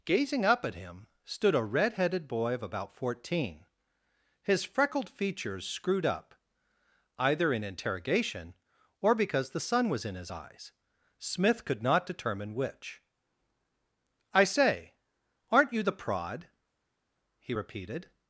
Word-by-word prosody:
Gazing 280 -4 +2
up 235 +4 +5
at - - -5
him 90 +4 -15 0.2
stood 210 -3 +2
a - - +3
red 145 - +2
headed 185 -4 0
boy 115 0 -1
of 125 -2 -5
about 100 -2 -6
fourteen, 120 - -4 0.8
his 195 -3 +2
freckled 280 0 +1
features 105 - -4
screwed 185 - -1
up, - - -2 0.8
either 145 +4 +3
in 110 -3 -2
interrogation 95 - -2 0.4
or 215 +4 +6
because 140 - 0
the 165 - -4
sun 240 +5 +2
was - - -2
in 105 -4 -6
his 90 -2 -10
eyes, - - -13 0.5
Smith 225 +5 +1
could 130 -6 -3
not 175 +7 +4
determine 105 - -5
which. 135 0 -6 1.3
"I 195 +1 +9
say, 260 +8 +3 0.6
aren't 280 -3 +6
you 220 - +1
the 195 -2 +1
prod?" 85 - -5 0.9
he - - -6
repeated. - - -7
155 Hz, 135 wpm, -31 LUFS, -, 1.3 s, I